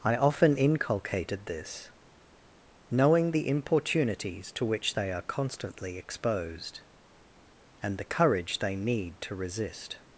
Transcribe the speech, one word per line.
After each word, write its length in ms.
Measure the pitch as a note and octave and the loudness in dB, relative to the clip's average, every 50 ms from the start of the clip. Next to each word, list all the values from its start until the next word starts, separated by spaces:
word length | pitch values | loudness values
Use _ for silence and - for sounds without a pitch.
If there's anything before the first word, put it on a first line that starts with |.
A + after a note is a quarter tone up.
| - | 4
I 120 | A2 A#2 | 2 4
often 420 | A#2+ C#3 D3 D3+ - E3+ D3+ C#3+ | 6 4 4 6 6 6 6 6
inculcated 920 | C#3+ C3+ C#3+ D#3 D3 - - A2+ G2 - - - F#2+ E2 - G2+ G2 G2+ | 6 4 4 4 2 2 0 -2 -2 0 -2 -2 -2 -2 -2 -6 -6 -4
this, 440 | - E2+ D#2 D#2 - - - - - - - - - - - - - - - - - - - - - - - - - | -6 -8 -6 -8 -10 -12 -14 -16 -18 -20 -20 -20 -20 -20 -20 -20 -20 -20 -20 -20 -20 -20 -20 -20 -20 -20 -20 -10 -2
knowing 440 | A#2+ B2+ C3+ D3 E3 E3+ E3 E3+ D#3+ | 2 4 6 6 6 6 4 2 0
the 160 | D#3 - - | 0 0 0
importunities 1040 | C#3 D3 C#3 - D#3+ D3+ D3 - - D#3+ C#3+ A2+ G2 - - G2+ E2+ F2+ F#2+ - - | -2 -2 0 2 0 2 2 2 2 2 2 2 0 -2 -6 -8 -8 -8 -12 -12 -6
to 120 | - B2+ | -4 0
which 300 | A2 A2 G#2 - - - | 0 0 0 -2 -2 -2
they 160 | - G2+ F#2+ | -2 -2 -2
are 100 | F2+ F2 | -4 -4
constantly 760 | - - - - C3+ C3 - - - G2 - - G2 F#2 F2+ | -6 -4 -4 -2 -4 -4 -4 -6 -8 -10 -8 -8 -10 -8 -8
exposed, 840 | F#2 - - - - - A#2 A2 F#2+ E2+ E2 E2 E2 - - - - - - - - - - - - - - - - - - - - - - - - - | -10 -10 -12 -12 -2 0 0 0 0 -2 -4 -8 -10 -12 -14 -14 -16 -20 -20 -20 -20 -20 -20 -20 -20 -20 -20 -20 -20 -20 -20 -20 -20 -20 -20 -12 -6 -4
and 140 | G2+ G2 | -4 -4
the 80 | F#2+ - | -4 -6
courage 540 | - - - E3+ D3+ A2 F#2 E2+ - - - | -6 2 4 4 4 4 2 0 -4 -6 -4
they 180 | - G2 F#2+ | -2 -4 -2
need 420 | F#2+ G2+ A#2 B2 A2 F#2 E2+ E2 - - | -2 0 0 0 0 -2 -6 -10 -12 -12
to 120 | - G#2+ | -10 -6
resist. 640 | F#2 F#2 F2+ F2+ A2 G#2+ F2 - - - - - - - - - | -6 -6 -6 -4 -4 -6 -6 -6 -12 -14 -14 -16 -16 -18 -20 -20